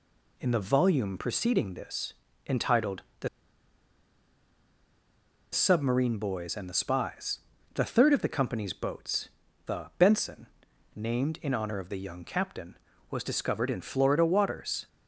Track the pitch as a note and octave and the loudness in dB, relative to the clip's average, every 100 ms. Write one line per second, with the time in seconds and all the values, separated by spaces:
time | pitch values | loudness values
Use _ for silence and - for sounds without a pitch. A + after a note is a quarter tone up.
0 | _ _ _ _ B2+ A#2 G2 C3+ F#3+ D3+ | _ _ _ _ 0 0 4 4 6 4
1 | G2+ F#2+ B2 - A#3 A3 G2+ F2+ E2+ - | 0 -2 -4 -2 0 0 0 -8 -10 -8
2 | - - _ _ - B2+ - A#2+ G#2 F#2+ | -10 -12 _ _ -4 -2 2 2 2 -6
3 | - _ - _ _ _ _ _ _ _ | -12 _ -8 _ _ _ _ _ _ _
4 | _ _ _ _ _ _ _ _ _ _ | _ _ _ _ _ _ _ _ _ _
5 | _ _ _ _ _ - - E3+ C#3 B2+ | _ _ _ _ _ -2 4 4 4 2
6 | B2+ A2 G2+ F#2 F2 G#2+ F2+ - - C3 | 2 0 -2 -4 -4 -8 -4 -4 0 0
7 | A#2 - - - _ _ _ - B2+ - | -2 -6 -8 -8 _ _ _ -4 0 4
8 | C#4+ C4+ - - C3 A2+ G2+ - G#2 E2+ | 6 4 0 -2 -2 -2 -6 -4 -6 -6
9 | - - - _ _ _ - F#2+ D#2+ _ | -6 -6 -6 _ _ _ -6 -6 -6 _
10 | F#3+ G#3+ - - A2 _ _ _ _ - | 4 4 0 -8 -18 _ _ _ _ -8
11 | A2+ A#2+ C#3+ D#3+ D3 A#2+ G#2+ G2+ F2+ G2 | -2 0 -2 -2 -4 -2 -2 -4 -4 -6
12 | F#2+ F2 F2 F3+ F#3+ - E2+ - _ _ | -6 -10 -4 -4 -4 -6 -12 -16 _ _
13 | _ C3 - A#2+ - G#2 B2+ G#2 - C3 | _ -6 -4 -4 -2 0 0 -2 -4 2
14 | C3+ D3 E3 F#3+ G3+ - - - - _ | 2 4 2 2 0 -4 -8 -8 -10 _